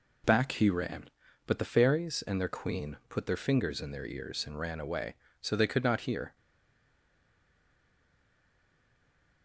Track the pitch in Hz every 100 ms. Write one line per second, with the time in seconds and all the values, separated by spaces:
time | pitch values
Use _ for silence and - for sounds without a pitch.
0 | _ _ - 110 135 - 107 87 87 -
1 | - _ - _ - 107 - 120 123 156
2 | 170 - - 95 92 - - 92 76 73
3 | _ - - 92 - 135 80 - 73 69
4 | 62 67 - - - 76 82 80 73 82
5 | 57 - _ _ - 104 107 131 123 113
6 | - 95 80 _ _ _ _ _ _ _
7 | _ _ _ _ _ _ _ _ _ _
8 | _ _ _ _ _ _ _ _ _ _
9 | _ _ _ _